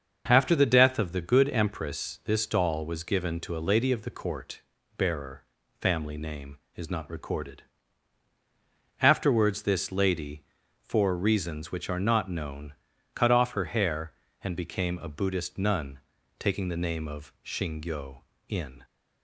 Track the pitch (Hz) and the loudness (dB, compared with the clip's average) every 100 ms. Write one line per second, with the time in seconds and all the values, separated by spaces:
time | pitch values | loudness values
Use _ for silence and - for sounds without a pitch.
0 | _ _ - 127 - 151 135 123 131 123 | _ _ 6 6 6 4 6 8 6 4
1 | 90 90 87 127 139 117 104 - 76 76 | -2 -2 2 2 4 2 0 0 -6 -6
2 | - - - 107 - 98 87 80 78 82 | -8 -8 -2 -2 0 2 2 0 -2 -6
3 | - 98 85 82 - 82 82 110 127 117 | -2 -2 0 -4 -4 -4 2 2 2 -2
4 | - - 90 73 - - _ _ _ - | -4 -6 -6 -6 -8 -18 _ _ _ -2
5 | 92 78 69 67 _ _ _ _ 95 82 | -2 -2 -6 -14 _ _ _ _ -2 0
6 | 76 76 78 73 69 71 _ - 78 85 | -2 -6 -6 -8 -10 -16 _ -12 -6 -6
7 | 76 82 - 85 69 64 _ _ _ _ | -6 -12 -6 -6 -6 -14 _ _ _ _
8 | _ _ _ _ _ _ _ _ _ _ | _ _ _ _ _ _ _ _ _ _
9 | 131 156 151 117 104 98 - 92 - 95 | 4 6 4 4 2 2 0 0 0 2
10 | 98 82 73 76 _ _ _ _ _ 110 | 2 2 -4 -10 _ _ _ _ _ 2
11 | 98 90 101 107 85 78 80 90 - 90 | 2 2 2 2 0 -6 -6 -6 -4 -2
12 | 101 113 95 85 73 69 73 - _ _ | 2 0 0 -4 -4 -8 -12 -14 _ _
13 | _ - 120 120 123 104 85 117 92 78 | _ 0 4 4 2 -2 -2 0 0 -2
14 | 80 _ _ _ 98 90 85 - 90 87 | -6 _ _ _ -6 -4 -4 -2 -2 -2
15 | 80 73 98 92 - - 101 92 69 69 | -8 -2 -2 -2 -6 -2 0 0 -4 -10
16 | _ _ _ _ 101 92 92 85 87 82 | _ _ _ _ -2 -2 -2 -2 -2 -2
17 | 78 73 73 _ - - 90 78 80 76 | -4 -6 -10 _ -12 -4 -4 -4 -6 -6
18 | 67 67 _ _ _ 98 71 65 - _ | -8 -14 _ _ _ -6 -6 -14 -20 _
19 | _ _ | _ _